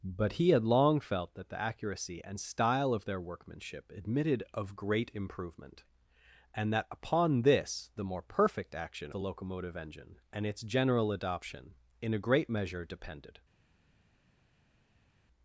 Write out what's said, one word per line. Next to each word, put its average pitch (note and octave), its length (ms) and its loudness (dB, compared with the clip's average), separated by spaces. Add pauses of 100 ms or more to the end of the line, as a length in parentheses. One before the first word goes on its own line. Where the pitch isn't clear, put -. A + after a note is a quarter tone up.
But G2 300 0
he E3+ 160 4
had C3 140 6
long C3+ 360 6
felt F2+ 360 -4
that F#2+ 140 -12
the - 100 -8
accuracy G2+ 640 -6
and G2 160 -10
style B2+ 540 2
of G#2+ 120 -2
their F#2+ 160 -4
workmanship E2 760 -12
admitted B2 480 0 (100)
of G2+ 220 -6
great G#2+ 380 0
improvement, F2+ 720 -10 (720)
and G#2+ 200 0
that A2 160 0
upon D#3+ 540 2
this - 520 4
the G#2 80 -4
more F#2 180 -4
perfect - 520 0
action D#2 380 -8
the G2 80 -6
locomotive F#2 580 -6
engine, D#2+ 440 -12 (120)
and G#2 140 -4
its G#2 160 -4
general A#2 500 2
adoption, F2+ 640 -6 (280)
in A2+ 120 0
a A2 40 2
great B2 320 2
measure F2+ 360 -2
depended. - 540 -12 (2000)